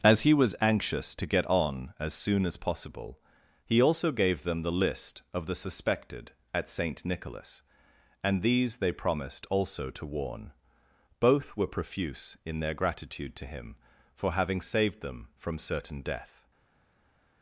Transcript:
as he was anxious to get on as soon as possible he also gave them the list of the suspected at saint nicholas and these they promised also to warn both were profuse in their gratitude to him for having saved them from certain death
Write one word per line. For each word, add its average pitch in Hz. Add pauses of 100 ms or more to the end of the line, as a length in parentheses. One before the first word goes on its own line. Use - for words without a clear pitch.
as 107
he 151
was 131
anxious 107
to -
get 90
on 71
as 78
soon 98
as 85
possible 64 (460)
he 113
also 160
gave 95
them 82
the 85
list 90 (100)
of 87
the 90
suspected - (240)
at 87
saint -
nicholas 76 (640)
and 98
these 123
they 90
promised 76
also 92
to -
warn 64 (680)
both 139
were 98
profuse -
in 80
their 78
gratitude 76
to -
him 62 (400)
for 95
having 92
saved 107
them 62
from 82
certain 73
death - (960)